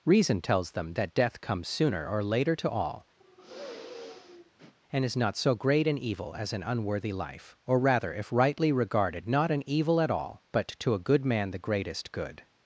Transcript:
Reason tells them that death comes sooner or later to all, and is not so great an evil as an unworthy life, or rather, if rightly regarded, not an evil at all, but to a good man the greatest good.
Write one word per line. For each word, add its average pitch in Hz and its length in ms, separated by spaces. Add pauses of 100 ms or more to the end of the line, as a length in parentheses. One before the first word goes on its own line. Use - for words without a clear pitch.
Reason 156 360
tells 92 300
them 85 220
that 95 200
death 120 280
comes 92 260
sooner 92 400
or 104 160
later 127 320
to 160 160
all, 101 360 (1900)
and 135 140
is 117 100
not 113 220
so 135 160
great 143 340
an 147 120
evil 95 360
as 107 160
an 98 120
unworthy 104 500
life, 80 420 (120)
or 127 120
rather, 123 320
if - 220
rightly 143 380
regarded, 101 560
not 147 240
an 143 160
evil 156 340
at 156 80
all, 80 320 (120)
but 107 160 (100)
to 120 160
a 98 40
good 131 260
man 107 260
the 92 80
greatest 95 540
good. 76 300 (220)